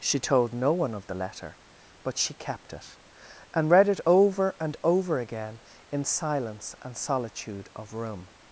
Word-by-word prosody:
She 140 - +3
told 125 -3 +3
no 125 +5 +1
one 165 -10 -1
of 100 - -10
the - - -8
letter, 95 0 -8 0.4
but - - -6
she - - +2
kept - - -10
it, - - -15 0.6
and 160 -1 +1
read 195 +3 +9
it 200 - +1
over 190 +2 +5
and 155 -1 -4
over 175 -2 +2
again 110 -2 -7 0.3
in 145 -1 -3
silence 130 - -2
and 125 -2 -12
solitude 115 -7 -5
of 105 0 -13
room. 110 -5 -8
130 Hz, 170 wpm, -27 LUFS, 110-165 Hz, 0.6 s, read